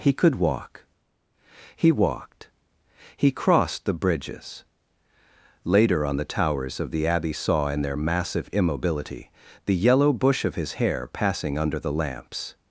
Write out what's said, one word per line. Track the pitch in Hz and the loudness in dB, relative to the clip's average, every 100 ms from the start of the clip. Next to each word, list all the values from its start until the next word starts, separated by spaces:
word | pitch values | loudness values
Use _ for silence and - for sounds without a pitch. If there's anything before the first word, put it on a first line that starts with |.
He | 143 | 2
could | 135 170 110 | 4 2 4
walk. | 82 62 - - _ _ _ _ _ _ _ - - | 0 0 -8 -20 _ _ _ _ _ _ _ -20 -20
He | - 165 | 2 2
walked. | 123 87 60 - _ - _ _ _ _ _ - | 4 2 0 -12 _ -20 _ _ _ _ _ -20
He | - 143 | 0 0
crossed | - - 160 82 - | 2 2 4 2 -2
the | - | -4
bridges. | 82 92 80 - - - - _ _ _ _ _ _ _ _ _ _ | 0 0 0 -4 -12 -14 -20 _ _ _ _ _ _ _ _ _ _
Later | - 98 113 85 73 | 2 4 4 2 0
on | 71 | -2
the | |
towers | 73 - 82 73 65 - | -4 -2 0 0 -4 -6
of | 78 | -4
the | 78 | -2
Abbey | 80 85 80 | 0 0 -2
saw | 78 - 82 71 | -4 0 0 0
in | 73 | -2
their | 71 | -2
massive | 69 80 87 87 90 - | -2 -2 -2 -2 -6 -4
immobility | 101 87 69 85 76 - 64 - _ - - - | 0 0 0 -2 -2 -6 -12 -14 _ -20 -10 -2
the | |
yellow | 92 107 131 143 | 2 4 4 4
bush | 120 131 135 | 2 2 2
of | 95 | -2
his | 85 76 | -4 -6
hair | - 113 69 62 | -2 -2 -2 -8
passing | - 101 92 78 71 | -2 -2 -2 -4 -2
under | 78 76 | -2 -2
the | 76 | -2
lamps. | 76 76 64 - - - - _ | -2 -4 -6 -12 -12 -12 -16 _